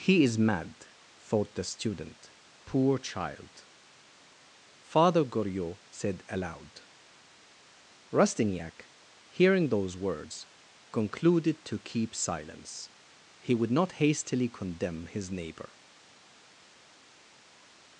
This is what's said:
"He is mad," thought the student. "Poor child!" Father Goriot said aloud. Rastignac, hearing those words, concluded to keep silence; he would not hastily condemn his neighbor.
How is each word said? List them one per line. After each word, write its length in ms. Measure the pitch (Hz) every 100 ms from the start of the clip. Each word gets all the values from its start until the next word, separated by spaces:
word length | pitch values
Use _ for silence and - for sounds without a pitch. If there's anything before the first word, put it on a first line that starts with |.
"He 200 | - 190
is 160 | 135 113
mad," 480 | 110 92 82 - - - - -
thought 340 | - 107 101
the 100 | -
student. 720 | 90 - 113 85 80 - - - - -
"Poor 320 | - 139 131 131
child!" 680 | - 95 82 - - - - - - - - - - - - - - -
Father 420 | - 156 175 170
Goriot 540 | 135 117 101 92 85 87 -
said 320 | - 107 90 -
aloud. 540 | 98 87 76 78 - - - - - - - - - - - - - -
Rastignac, 800 | 127 202 - 110 90 82 - - - - - -
hearing 400 | - 185 190 151
those 260 | 110 95
words, 520 | 90 98 78 80 - - - - - -
concluded 720 | 120 104 - 165 170 160 147
to 120 | - 107
keep 380 | - 117 113
silence; 760 | - - 82 80 82 - - - - - - - -
he 140 | -
would 160 | 120 113
not 300 | 131 185 -
hastily 480 | 151 147 - 127 120
condemn 580 | - 95 85 95 82 87
his 240 | 107 95
neighbor. 460 | 95 82 - - - - - - - - - - - - - - - - - - - - - - - -